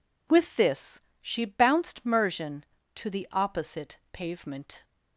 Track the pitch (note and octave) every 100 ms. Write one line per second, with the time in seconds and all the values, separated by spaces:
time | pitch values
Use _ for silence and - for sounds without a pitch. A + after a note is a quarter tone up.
0 | _ _ _ E4 E4 - F3+ C3+ - -
1 | _ _ - - A3+ - B3 D#4 E4+ -
2 | A#3+ A3+ G3+ - D3+ D3 _ _ _ -
3 | G#3+ F#3+ - G3 G3 F#3 D3+ E3 D3 -
4 | _ - E3+ F3 - C#3 - - _ _
5 | _